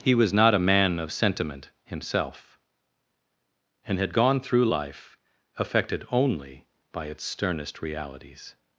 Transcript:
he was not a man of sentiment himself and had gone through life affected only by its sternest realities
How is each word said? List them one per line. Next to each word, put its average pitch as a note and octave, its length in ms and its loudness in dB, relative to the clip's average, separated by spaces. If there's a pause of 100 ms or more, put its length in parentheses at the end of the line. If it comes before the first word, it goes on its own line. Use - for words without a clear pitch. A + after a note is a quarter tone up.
he B2+ 120 4
was A2 180 4
not A2 220 6
a F#2 40 2
man F#2+ 380 4
of D#2+ 140 -6
sentiment D#2 580 -2 (140)
himself - 760 -8 (1300)
and F#2+ 140 -2
had F#2+ 160 -4
gone B2+ 260 4
through B2+ 240 2
life D2+ 540 -4 (400)
affected - 520 -2
only D2+ 560 -2 (280)
by D#2 140 -6
its D2+ 180 -10
sternest E2 560 -4
realities C#2+ 760 -10 (220)